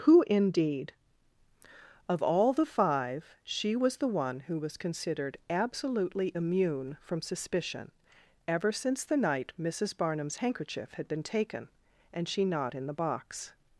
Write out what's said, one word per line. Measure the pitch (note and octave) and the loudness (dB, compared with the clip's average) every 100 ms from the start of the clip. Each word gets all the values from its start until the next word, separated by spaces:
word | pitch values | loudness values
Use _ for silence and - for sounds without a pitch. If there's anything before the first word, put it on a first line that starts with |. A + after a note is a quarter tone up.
Who | - E4+ | 10 8
indeed! | - G3+ G3+ F3 D#3 C#3 D3 _ _ _ _ _ _ _ - - - - - | 8 4 4 4 2 0 -6 _ _ _ _ _ _ _ -20 -20 -20 -16 -4
Of | F3 | 0
all | - F3 A#3 | 2 4 4
the | C4+ | 4
five, | D#4 - F#3 C#3 B2 C3+ - - | 0 4 4 4 0 -6 -10 -20
she | - - G#3 | -10 -4 -2
was | A#3 B3+ - | 2 0 0
the | C4+ | -2
one | F#3 C3 B2+ | 0 -2 -4
who | C#3+ E3 | -6 -4
was | D3+ | -4
considered | - F3 E3 - D#3 C#3 - - | -6 -6 -4 -4 -4 -4 -8 -4
absolutely | F3 A#3+ - C#4 A#3 F#3 G3 F#3+ | -2 -2 -4 -4 -2 -2 -2 -4
immune | E3+ E3+ F#3 F3+ C#3 C3 D3 | -2 0 2 2 0 -6 -12
from | - E3 | -6 -6
suspicion | - F3 - F3+ - - - _ _ - _ _ - | -4 -8 -4 -4 -4 -10 -14 _ _ -20 _ _ -4
ever | E3+ G#3 | 0 0
since | G#3+ B3+ C4 | 0 -2 -2
the | - D4 | 0 2
night | F#3 C3+ - - | 2 0 -4 -6
Missus | E3 - G#3 | -6 -2 -6
Barnum's | - E3 D#3 D3 | -2 -2 -2 -4
handkerchief | - A#3+ B3 D#3 - A2 | -4 -4 -4 -8 -8 -10
had | - - | -10 -6
been | D#3 | -6
taken, | D3 G#3+ G#3+ A#2 - _ _ _ _ | -2 -2 -2 -6 -12 _ _ _ _
and | F3 E3+ | -6 -4
she | - | 0
not | F#3+ D#3+ B2+ | 0 0 -2
in | C3+ C3+ | -4 -6
the | D3 | -2
box. | E3 A#2+ - - - _ _ | -2 -2 -6 -14 -14 _ _